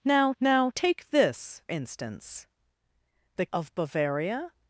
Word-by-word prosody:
Now 275 0 +5
now, 260 -1 +4
take 355 -1 0
this 285 -2 +2
instance: 125 -8 -8 0.9
The 185 - 0
Of 170 -5 -4
Bavaria? 160 - -2
190 Hz, 100 wpm, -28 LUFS, -, 0.9 s, Now